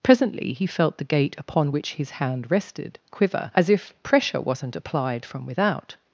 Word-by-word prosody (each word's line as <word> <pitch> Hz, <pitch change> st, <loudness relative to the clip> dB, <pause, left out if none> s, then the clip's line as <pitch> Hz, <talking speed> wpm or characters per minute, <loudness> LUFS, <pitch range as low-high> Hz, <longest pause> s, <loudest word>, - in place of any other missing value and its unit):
Presently 255 Hz, -3 st, +5 dB
he 190 Hz, -, -2 dB
felt 165 Hz, -3 st, +1 dB
the -, -, -6 dB
gate 145 Hz, 0 st, +1 dB
upon 150 Hz, 0 st, 0 dB
which 145 Hz, +1 st, -3 dB
his 145 Hz, -2 st, -6 dB
hand 130 Hz, -3 st, -4 dB
rested 195 Hz, +2 st, -2 dB
quiver, 195 Hz, -2 st, 0 dB
as 185 Hz, -1 st, +5 dB
if 205 Hz, -3 st, +3 dB
pressure 280 Hz, -1 st, +3 dB
wasn't 130 Hz, 0 st, -4 dB
applied 130 Hz, -6 st, -3 dB
from 135 Hz, -2 st, -10 dB
without. 195 Hz, +12 st, -1 dB
150 Hz, 175 wpm, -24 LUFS, 135-195 Hz, -, Presently